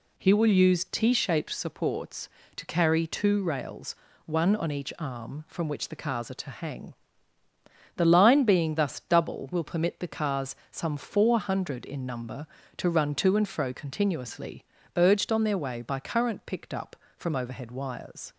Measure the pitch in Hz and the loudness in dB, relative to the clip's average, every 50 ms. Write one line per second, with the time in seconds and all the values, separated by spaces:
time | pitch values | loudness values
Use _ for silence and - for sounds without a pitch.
0 | _ _ _ _ - 185 202 208 226 220 202 185 185 185 185 170 - _ - - | _ _ _ _ 4 4 4 6 4 4 6 6 6 6 4 2 -2 _ -4 0
1 | 220 233 247 - - - 170 156 - - - - - 165 _ - 170 143 117 80 | 0 2 2 0 0 0 0 0 0 -4 -10 -8 -8 -8 _ -2 -2 -2 -2 -4
2 | 76 - - - - - _ - - _ _ - - - - 175 170 160 160 165 | -6 -8 -12 -16 -16 -16 _ -20 -20 _ _ -14 -14 -4 0 2 4 4 4 2
3 | 165 160 - - - 202 202 208 190 175 143 131 110 101 101 107 135 - - _ | 0 -2 -4 0 2 2 2 2 0 -2 -2 -4 -6 -8 -10 -12 -12 -14 -14 _
4 | _ _ _ _ _ - 151 160 165 190 208 - 170 151 147 143 135 - - - | _ _ _ _ _ -2 0 2 2 4 6 6 4 4 0 -2 -4 -6 -8 -6
5 | 160 135 123 117 117 120 131 151 151 _ - - 165 151 151 - - - - - | -6 -6 -6 -6 -8 -8 -8 -10 -10 _ -4 -4 -2 -2 -2 -4 -6 -8 -10 -6
6 | - 156 131 120 120 - 127 - - 139 117 - 170 156 131 123 - 160 135 _ | -4 -4 -2 -2 -4 -6 -8 -10 -10 -12 -8 -8 -8 -8 -8 -8 -12 -14 -16 _
7 | _ _ _ _ _ _ _ _ _ _ _ _ _ - _ _ - - _ - | _ _ _ _ _ _ _ _ _ _ _ _ _ -20 _ _ -20 -16 _ 2
8 | 170 170 170 175 196 226 269 294 262 220 190 175 165 160 151 151 151 135 - - | 4 6 8 8 10 8 8 8 6 6 4 4 2 0 0 0 0 -2 -2 -12
9 | _ _ 175 170 160 - 107 110 - 127 180 175 156 - - 160 160 - - _ | _ _ 2 2 4 2 -6 -8 -8 -4 -4 -4 -4 -2 -2 -2 -2 -2 -2 _
10 | 185 175 - - 156 143 139 139 135 131 - _ _ _ - - - 160 147 139 | -10 -8 -4 -4 -2 -2 -2 -2 -4 -6 -10 _ _ _ -10 -6 -4 -4 -4 -4
11 | - - - 202 214 233 240 220 - - 190 196 185 - 131 117 - - - 139 | -8 -2 0 2 4 4 2 0 0 0 -2 -2 0 -2 -6 -8 -6 -8 -8 -6
12 | 127 127 123 117 117 113 117 127 156 _ - - - _ _ - - 180 165 165 | -4 -6 -6 -6 -8 -8 -8 -10 -10 _ -16 -20 -20 _ _ -4 -2 0 2 2
13 | 147 147 147 - - 190 196 214 214 - - - 139 127 131 - - 139 - - | 0 0 -2 2 2 2 2 2 0 -2 -2 -4 -4 -4 -4 -8 -10 -10 -2 0
14 | 202 202 180 139 123 - - - - - - 120 _ _ _ _ _ _ _ 175 | 0 0 0 -2 -6 -10 -10 -10 -10 -10 -10 -12 _ _ _ _ _ _ _ 2
15 | 175 185 208 202 - - 226 220 220 214 208 180 147 131 123 120 120 - 139 131 | 4 4 4 2 2 -2 0 0 2 0 0 0 -2 -4 -6 -6 -4 -4 -6 -6
16 | _ - - 233 240 240 202 - _ - 156 - - _ - 117 - _ - _ | _ -2 -2 0 0 0 -4 -6 _ -8 -8 -8 -8 _ -8 -8 -8 _ -16 _
17 | _ _ _ _ - 170 151 135 127 117 123 - 127 113 120 127 139 135 120 - | _ _ _ _ -4 -2 -2 -2 -4 -4 -6 -10 -10 -8 -8 -6 -6 -6 -8 -8
18 | - - - - - - _ | -12 -14 -16 -16 -18 -16 _